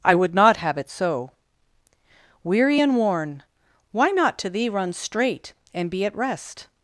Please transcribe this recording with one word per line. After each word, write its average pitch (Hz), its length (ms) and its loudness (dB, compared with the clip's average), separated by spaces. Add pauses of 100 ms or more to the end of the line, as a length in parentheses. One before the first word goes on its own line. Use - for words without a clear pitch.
I 180 120 6
would 175 180 2
not 208 240 6
have 151 200 -4
it 139 120 -8
so. 139 420 -4 (1120)
Weary 262 380 2
and 277 160 4
worn, 160 480 0 (480)
Why 277 200 0
not 339 280 2
to 196 100 -6
thee 220 200 -2
run 190 240 -2
straight, - 600 -4 (200)
and 175 180 -4
be 190 140 -2
at 196 100 -4
rest? - 520 -8 (160)